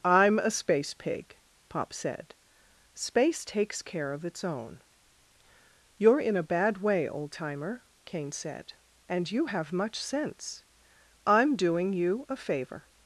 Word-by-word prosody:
"I'm 195 +4 +8
a 220 - +2
space 145 -8 +1
pig," - - -7 0.3
Pop - - -4
said. - - -7 0.6
"Space 285 +8 +2
takes 205 0 -2
care 145 -6 -5
of 145 - -9
its 175 +2 -7
own." 130 -11 -6 1.2
"You're 225 +6 +8
in 220 -8 +1
a 175 - +1
bad 185 +5 +2
way, 200 -3 +2
old 145 +1 -7
timer," 155 - -7 0.2
Kane 150 -6 -7
said, - - -8 0.3
"and 180 0 -2
you 295 +9 +1
have 160 - -4
much 205 +4 -1
sense. 290 +2 -5 0.6
I'm 235 +8 +7
doing 180 -1 +2
you 185 +8 0
a 270 - -3
favor." 135 - -5
185 Hz, 140 wpm, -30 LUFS, 165-220 Hz, 1.2 s, I'm